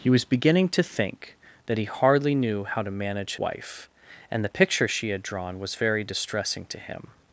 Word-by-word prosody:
He 125 - +1
was 125 -1 +5
beginning 155 +8 +4
to 180 - +3
think 110 - -5 0.3
that 115 - -1
he 110 - -1
hardly 140 +7 +4
knew 110 -7 0
how 110 - -2
to 100 - -6
manage 100 0 -5
wife. - - -7 0.4
And 110 -2 -2
the - - -3
picture 190 - +3
she 110 -2 -1
had 95 -1 -5
drawn 95 -2 -7
was 95 0 -6
very 110 -2 +1
distressing - - -3
to - - -9
him. - - -13
110 Hz, 195 wpm, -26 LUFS, 100-135 Hz, 0.4 s, was